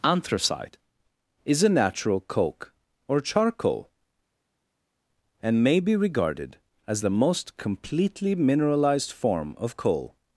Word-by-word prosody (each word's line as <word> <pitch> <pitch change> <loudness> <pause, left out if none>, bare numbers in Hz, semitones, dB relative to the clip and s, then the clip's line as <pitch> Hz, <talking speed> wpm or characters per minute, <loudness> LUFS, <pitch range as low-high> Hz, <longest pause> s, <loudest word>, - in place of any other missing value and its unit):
Anthracite 175 0 0 0.7
is 145 +4 +2
a 220 - +7
natural 95 - +1
coke 95 - -3 0.3
or 140 +2 +1
charcoal, 220 +10 0 1.5
and 115 +1 +2
may 145 +8 +5
be 215 +4 +2
regarded 205 -5 -2 0.3
as 105 0 -2
the 105 -2 0
most 175 - 0
completely 185 - -2
mineralized 145 -2 +2
form 75 -4 -2
of 115 +1 -6
coal. - - -2
145 Hz, 110 wpm, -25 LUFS, 110-180 Hz, 1.5 s, a